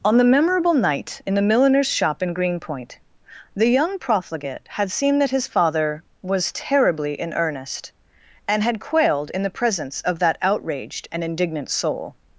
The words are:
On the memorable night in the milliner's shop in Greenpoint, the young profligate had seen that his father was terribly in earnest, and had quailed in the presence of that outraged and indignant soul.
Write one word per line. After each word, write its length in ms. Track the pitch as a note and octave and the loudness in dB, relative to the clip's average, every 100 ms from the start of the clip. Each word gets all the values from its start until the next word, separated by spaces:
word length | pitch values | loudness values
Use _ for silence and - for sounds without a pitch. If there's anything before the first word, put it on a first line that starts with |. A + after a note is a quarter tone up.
On 140 | G#3 A#3+ | 4 6
the 60 | |
memorable 500 | B3 C4+ E4 F#4 E4+ | 6 6 4 2 2
night 480 | D#4 F3+ C#3 - - - | 2 2 0 -6 -10 -2
in 80 | |
the 80 | G3 | 0
milliner's 420 | G3+ A3+ C4+ C4+ | 2 4 4 4
shop 380 | C4+ - E3 D3+ | 0 0 -2 0
in 100 | F3+ | -4
Greenpoint, 640 | F3 F3+ F3 - C3+ B2 - _ _ - - - | -2 -2 -2 -6 -10 -10 -18 _ _ -20 -20 -12
the 120 | - A#3 | 0 2
young 320 | B3+ E4+ G4 | 4 0 -4
profligate 680 | - G#3 - D#3+ C#3 C3 _ | 0 -2 0 -8 -8 -10 _
had 200 | - G3+ | -4 -4
seen 300 | - C#4 C#4+ | 0 2 2
that 100 | C#4 | 2
his 160 | C4 | 0
father 580 | - G3 E3 D#3 D#3 D3+ _ _ | 0 2 2 2 -2 -4 _ _
was 280 | - F#3+ - | -4 -2 -2
terribly 600 | - - C#4+ A3 D#3 D3 | -8 0 2 4 2 -4
in 220 | D3 E3 | -4 -6
earnest, 560 | - E3 C#3+ C3+ - - _ _ _ _ _ - | -2 -2 -4 -10 -12 -14 _ _ _ _ _ -4
and 160 | G#3+ | 0
had 180 | A3 A3+ | 0 -2
quailed 480 | - D#4+ A#3 C#3+ D3 | 0 2 4 2 -2
in 160 | F#3+ | -4
the 80 | G3 | -4
presence 480 | - A#3+ F#3+ C#3 - | -2 -2 -2 -6 -4
of 160 | - E3+ | -4 0
that 180 | E3+ - | 0 2
outraged 680 | F#3+ G#3 D#3+ C#3+ A#2 - - | 0 0 -2 -6 -8 -12 -8
and 100 | E3+ | -6
indignant 480 | E3 E3 F3+ D#3 C3+ | -4 0 -2 -2 -6
soul. 460 | - E3 B2+ D#2 - _ | -4 -2 -4 -8 -14 _